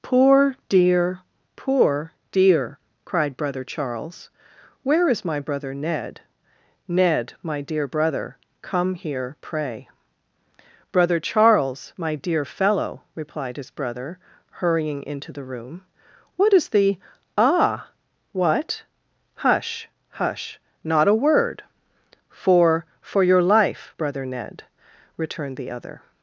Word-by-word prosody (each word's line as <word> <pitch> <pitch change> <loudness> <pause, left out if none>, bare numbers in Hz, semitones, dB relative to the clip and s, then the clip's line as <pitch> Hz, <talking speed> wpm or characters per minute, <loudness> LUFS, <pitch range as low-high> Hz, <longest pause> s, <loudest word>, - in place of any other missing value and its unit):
'Poor 275 +1 +5
dear, 180 -1 +3 0.4
poor 160 - +1 0.2
dear!' 190 -3 +3 0.3
cried 150 -7 -1
brother 140 -3 -4
Charles 140 +3 -7 0.5
'Where 315 +6 +3
is 245 -6 +1
my 160 -5 -2
brother 140 -1 -5
Ned? 150 -2 -5 0.7
Ned, 175 -9 +2
my 150 -4 -4
dear 150 0 -3
brother, 155 +2 -2 0.3
come 185 -1 -1
here 145 -7 -6
pray.' 145 -8 -6 1.0
'Brother 175 -1 +3
Charles, 210 - +3
my 160 -3 -2
dear 150 +1 -2
fellow,' 195 +7 -1
replied 150 -5 -7
his 135 -2 -9
brother, 130 +5 -7 0.3
hurrying 155 -5 -1
into 145 0 -8
the 140 - -10
room, 130 +8 -10 0.5
'what 410 +3 +4
is 375 -7 +5
the 200 -3 +3 0.4
ah! 265 +11 +3 0.4
what' 185 - 0 0.5
'Hush! 460 0 0 0.2
hush! - - -5 0.2
not 160 0 +3
a 205 - +7
word 310 - +2 0.7
for 170 -3 +3
for 195 - +1
your 180 0 +5
life, 205 +2 +3
brother 145 -3 -3
Ned,' 130 -1 -8 0.5
returned 150 -4 -5
the 130 -2 -7
other. 125 0 -11
165 Hz, 115 wpm, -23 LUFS, 140-190 Hz, 1.0 s, a